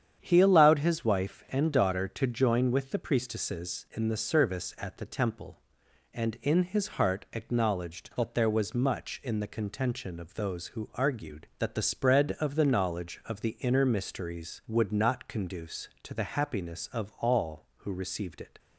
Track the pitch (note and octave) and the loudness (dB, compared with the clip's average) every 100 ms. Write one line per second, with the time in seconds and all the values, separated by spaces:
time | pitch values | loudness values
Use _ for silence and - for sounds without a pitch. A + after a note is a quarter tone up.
0 | _ _ - F3 G3 F3 D3+ D#3 D#3 E3 | _ _ 4 6 8 8 8 6 2 0
1 | A2+ G2 F#2+ - - C3 D#3 C#3 F#2+ F#2 | 2 2 0 -6 -6 -2 2 4 2 2
2 | F#2+ - B2+ A#2+ B2+ A#2 B2+ B2+ C3 F#3+ | -4 -2 -4 2 2 4 2 0 -2 -8
3 | - C3 - - - F2 F2 - - - | 0 0 0 -8 -6 -6 -6 -10 -10 -4
4 | A2 A2 - D#3+ A#2 F#2 - - G2 - | -2 -2 0 2 2 0 -6 -10 -12 -8
5 | G#2+ - A#2+ - E2 - _ _ _ _ | -8 0 -2 -2 -16 -16 _ _ _ _
6 | _ B2 A2+ A2+ C#3+ E3+ F3+ G#3 - - | _ -4 -4 -2 0 2 2 -2 -4 0
7 | G#2 F#2+ - A2+ - A#2 A2 F#2 F2 E2+ | 0 0 -6 -10 -2 0 2 0 -4 -10
8 | - - A#2 - A2+ A2 G#2 A#2+ C3+ G#2+ | -10 -4 -2 0 2 2 0 0 0 -2
9 | - - C3 G#2+ G#2 - G2+ - B2+ B2 | -6 -10 -4 -4 -4 -4 -6 -2 -4 -2
10 | F#2+ E2+ E2+ - G2+ F2 - A2+ G#2+ - | -8 -8 -8 -4 -4 -4 -8 -8 -8 -2
11 | C#3+ B2 E2 D2+ - _ A2+ - - - | -2 -2 -10 -14 -18 _ -4 -2 -4 0
12 | C3 C3+ D3 - D3 C#3+ D3 A#2 F#2 E2+ | 4 4 2 -2 -2 2 2 4 2 -2
13 | E2+ - - G#2 A2+ - B2 C3 C3+ A2 | -8 -12 -10 -4 -4 -2 0 2 2 0
14 | - - F2 E2+ E2 - - A2 G#2 G#2 | -2 -8 -6 -6 -10 -14 -2 0 2 2
15 | A2+ B2+ - A2+ F#2 F2 E2 - - _ | 2 0 -6 -6 -4 -6 -8 -12 -14 _
16 | - A2 G2+ - D3 G#2+ E2+ E2 - A#2+ | -10 -6 -4 -2 -2 -2 -4 -8 -6 -6
17 | G2+ - A#2+ B2 D#2+ D#2 _ _ G#2+ F#2 | -6 -2 2 2 0 -8 _ _ -6 -4
18 | F#2 - F#2+ - - - _ | -6 -6 -8 -8 -16 -16 _